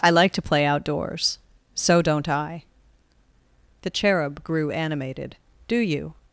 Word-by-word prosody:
I 175 - +8
like 170 +2 +6
to - - -2
play 145 -2 +2
outdoors." 145 0 0 0.4
"So 170 -1 +5
don't 150 -3 0
I." 150 +2 -3 1.2
The - - -3
"Cherub" 155 -7 0
grew 155 -2 -2
animated. 150 -5 -5 0.3
"Do 230 - 0
you? 150 - -2
155 Hz, 135 wpm, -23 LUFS, 145-170 Hz, 1.2 s, I